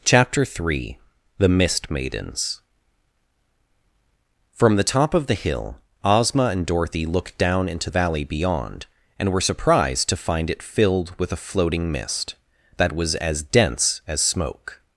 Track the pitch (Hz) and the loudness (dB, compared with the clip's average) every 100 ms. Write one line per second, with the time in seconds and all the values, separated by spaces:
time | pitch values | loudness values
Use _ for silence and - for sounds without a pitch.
0 | - 127 127 - 127 - 82 71 55 - | 6 4 4 0 -2 -2 -2 -2 -4 -14
1 | _ _ _ - 95 92 90 - - 73 | _ _ _ 2 4 6 2 0 -4 -6
2 | 65 57 50 - - - _ _ _ _ | -4 -6 -8 -8 -8 -8 _ _ _ _
3 | _ _ _ _ _ _ _ _ _ _ | _ _ _ _ _ _ _ _ _ _
4 | _ _ _ _ _ - 117 101 98 131 | _ _ _ _ _ 2 4 4 2 2
5 | 147 180 135 110 87 64 53 52 _ _ | 2 0 0 -2 -2 -4 -6 -12 _ _
6 | 98 107 117 135 123 92 85 85 82 82 | 2 4 4 2 0 0 0 0 0 -2
7 | 80 90 - - 90 92 92 82 - 90 | -2 -2 -4 -2 0 2 -2 -4 -2 0
8 | 87 78 71 76 90 80 53 50 - _ | 0 -2 -4 -2 0 -2 -4 -12 -18 _
9 | _ _ 98 92 - 98 - 165 67 64 | _ _ 0 0 0 0 2 4 2 0
10 | - 92 - 82 80 - - - 101 92 | -2 -2 -2 -2 -2 -4 -4 2 4 2
11 | 85 - 90 87 - 98 85 82 85 71 | -2 -6 -6 -6 -4 0 0 0 -2 -4
12 | 52 - - - _ _ _ - 90 80 | -6 -8 -8 -14 _ _ _ -2 0 0
13 | 82 78 82 76 76 120 90 58 - - | -2 -2 -2 -4 2 4 4 0 -4 -4
14 | - 76 - 92 71 - - - _ | -6 -4 -2 -2 -4 -6 -18 -20 _